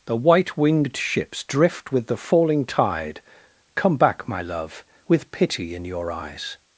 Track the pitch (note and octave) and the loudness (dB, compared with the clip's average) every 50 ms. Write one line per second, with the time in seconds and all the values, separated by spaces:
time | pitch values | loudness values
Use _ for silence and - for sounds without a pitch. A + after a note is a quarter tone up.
0 | _ - A#2 A#2 B2+ E3 E3 F#3 F3+ - - - D3 D3+ D#3+ D#3 D3 C3+ - - | _ -4 -4 2 4 6 6 6 4 0 0 2 2 4 4 4 2 0 -2 -6
1 | - - - - - - - - - - C3 C#3 D#3+ F3 - - - - C3+ B2+ | -6 -2 -2 -2 -2 -4 -8 -12 -8 -4 2 2 2 2 2 -6 -8 -2 -2 -2
2 | A2+ - A#2+ G2+ - - F#3 E3 E3 D#3 D3+ D3 C3 - - - B2+ G#2 F2 D#2+ | 0 -2 -6 -6 0 2 4 4 4 4 2 0 -2 0 2 2 2 2 0 -4
3 | D#2+ D#2 D#2 - _ - - - _ _ _ _ _ _ _ - - G3 D#3 C3 | -6 -6 -10 -12 _ -20 -20 -20 _ _ _ _ _ _ _ 0 0 0 4 4
4 | D#3+ C3 A#2+ - - - G2+ F#2 F2 E2+ F2 E2 D#2+ D#2+ - - - _ _ _ | 4 4 4 -2 -8 -8 -6 -6 -6 -6 -6 -6 -6 -8 -12 -18 -20 _ _ _
5 | _ - E3 D#3 - _ - - F#3 - - - F2+ E2 E2+ F2 F2 F2+ F2+ F2 | _ 2 2 2 2 _ -2 -2 -2 -2 0 -6 -6 -8 -8 -8 -8 -8 -6 -6
6 | E2+ E2+ E2 D#2+ D#2 D2+ D#2 - - - - _ _ _ _ | -6 -6 -6 -6 -8 -10 -12 -12 -12 -14 -14 _ _ _ _